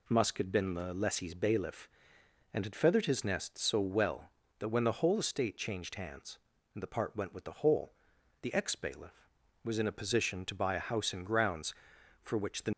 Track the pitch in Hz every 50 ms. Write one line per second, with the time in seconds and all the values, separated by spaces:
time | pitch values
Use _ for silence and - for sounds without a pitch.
0 | _ - 117 113 110 - - - 98 92 95 107 95 95 87 87 87 90 90 92
1 | 104 101 - - 92 82 85 90 110 104 113 107 87 78 - - - - _ _
2 | - - - - - _ _ _ _ _ - 110 98 107 - - - 160 185 226
3 | - - 131 - - 104 92 80 - - _ - - - - 107 98 95 95 107
4 | 104 87 69 60 - - _ _ _ _ _ _ 101 113 107 120 117 117 110 -
5 | - 170 196 220 - - - - 127 104 - - - - 101 92 85 - - 95
6 | 92 78 69 71 _ - - _ _ _ _ _ _ _ _ 98 90 - - 120
7 | 104 - - 104 98 85 - 92 - 80 82 - - 151 151 85 - - _ _
8 | _ _ _ _ _ _ _ _ - 123 - - - - - _ - 73 69 73
9 | 78 95 - - - _ _ _ _ _ _ _ _ 113 110 110 110 104 92 -
10 | 107 98 120 113 - - - 92 95 - 104 92 101 95 95 87 - - 120 110
11 | 101 - - 92 87 98 110 113 113 101 87 80 76 - - - - - - -
12 | - - - _ _ - 120 107 98 101 - - - 113 104